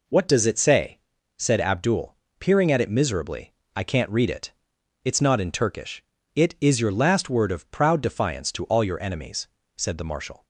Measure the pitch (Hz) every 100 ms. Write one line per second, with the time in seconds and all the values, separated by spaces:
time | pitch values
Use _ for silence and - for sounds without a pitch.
0 | _ 165 190 131 110 - - 127 69 -
1 | _ _ _ _ - 110 85 95 117 101
2 | - _ _ _ - 196 175 131 107 110
3 | 147 95 73 65 - _ _ 98 95 131
4 | 101 110 110 - - _ _ _ _ _
5 | 127 - 143 123 90 - 107 - - -
6 | _ _ _ - 165 - 143 123 110 98
7 | 151 190 - 120 104 87 _ - 151 165
8 | 120 - 101 67 69 - 85 113 104 87
9 | 98 85 67 - - _ _ - - 82
10 | 80 73 - -